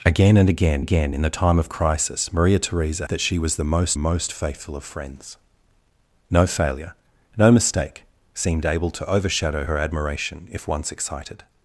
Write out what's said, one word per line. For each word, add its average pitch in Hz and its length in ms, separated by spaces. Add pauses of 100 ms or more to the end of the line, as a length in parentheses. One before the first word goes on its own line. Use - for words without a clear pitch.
Again 98 300
and 95 140
again 80 340
again 73 340
in 69 100
the 78 80
time 87 280
of 80 100
crisis - 640
Maria 90 260
Theresa 80 500
that 85 100
she - 180
was 80 200
the 76 80
most 82 340
most 82 340
faithful 73 460
of 71 80
friends. 67 520 (960)
No 87 160
failure, 76 480 (420)
no 107 140
mistake - 540 (280)
seemed 80 320
able 82 260
to - 180
overshadow 82 560
her 76 160
admiration 76 720
if 95 160
once 78 260
excited. - 520 (200)